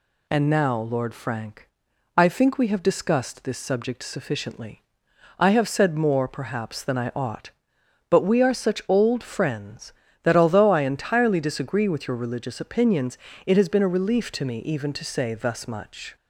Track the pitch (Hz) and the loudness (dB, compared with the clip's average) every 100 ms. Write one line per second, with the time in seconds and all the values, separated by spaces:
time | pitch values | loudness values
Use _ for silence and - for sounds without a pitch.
0 | _ _ _ 147 147 156 143 117 113 120 | _ _ _ 0 2 2 2 -2 -2 -4
1 | 117 - - 113 110 - _ _ _ _ | -4 -6 -6 -6 -8 -14 _ _ _ _
2 | _ - 175 - 262 262 233 208 190 - | _ 4 4 4 2 4 0 2 0 -2
3 | - 151 - - - 120 - 127 123 123 | -2 -2 -2 -10 -10 -8 -4 -4 -4 -8
4 | - 147 - 147 - - 110 87 _ _ | -10 -12 -8 -6 -6 -12 -16 -16 _ _
5 | _ _ - - 180 226 208 - 190 156 | _ _ -20 0 2 4 0 2 2 2
6 | 156 135 131 - 123 123 110 - - 127 | 2 2 -2 -8 -8 -8 -8 -8 -4 -2
7 | 123 - 127 - - _ _ _ _ _ | -2 -4 -6 -6 -16 _ _ _ _ _
8 | _ 170 175 233 254 247 220 208 - 196 | _ 4 4 2 2 2 -2 -4 0 4
9 | 220 240 - - 165 110 101 117 - _ | 4 0 -6 -2 -2 -2 -10 -18 -20 _
10 | _ _ 160 170 170 190 214 170 135 139 | _ _ 2 6 6 6 6 4 0 -4
11 | - 233 240 185 151 - 131 196 208 151 | -2 2 2 2 -2 -6 -4 -2 0 -2
12 | - 123 120 120 127 - - - 240 170 | -4 -6 -6 -6 -8 -12 -6 2 2 2
13 | 127 - - - - 190 196 202 196 180 | 0 -6 -20 -10 2 2 4 2 2 0
14 | 190 240 - - 135 117 - 151 147 139 | 0 0 -2 -6 -6 -6 -4 -4 -4 -6
15 | 156 - 120 113 123 113 - 107 87 - | -6 -4 -4 -4 -6 -6 -10 -10 -12 -16
16 | - - | -18 -18